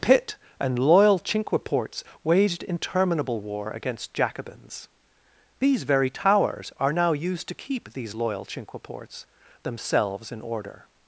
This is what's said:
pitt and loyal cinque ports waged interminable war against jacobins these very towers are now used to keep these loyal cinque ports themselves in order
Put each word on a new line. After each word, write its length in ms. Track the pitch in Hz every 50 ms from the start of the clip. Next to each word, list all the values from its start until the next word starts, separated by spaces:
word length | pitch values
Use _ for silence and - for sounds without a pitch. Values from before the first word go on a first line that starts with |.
pitt 340 | - - 262 - - - - _ _ - _ _
and 180 | - 131 123
loyal 440 | 120 127 147 165 190 208 214 202 175 -
cinque 400 | - - 214 214 - - 160 -
ports 400 | - 147 127 110 - - - - - - _ _
waged 400 | 156 170 190 202 208 170 - -
interminable 800 | - 175 170 - - - 185 190 185 170 156 135 127 120 110
war 300 | 101 104 104 104 101 107
against 420 | - 113 - 127 117 113 - - -
jacobins 760 | - 131 117 - - - - - 120 113 113 - - - _ _ _ _ _ _ _ _ _ _ _ _ _ _ _
these 240 | 262 277 277 202 139
very 260 | 120 139 135 135 131
towers 640 | - - - 196 208 208 151 107 - - 98 - - -
are 140 | 135 143 156
now 200 | 175 175 170 156
used 340 | 143 156 180 185 165 -
to 80 | - 156
keep 380 | - - - 269 240 _ - -
these 220 | 135 117 104
loyal 340 | 107 113 117 113 104 98 101 -
cinque 340 | - 135 110 - - 120
ports 440 | - - 120 117 113 - - - - _ _ _ _ - _ _
themselves 680 | _ - 120 117 - - - 127 107 98 98 98 113 -
in 100 | 120 110
order 480 | 120 117 117 110 101 101 - 110 - _ _ _ _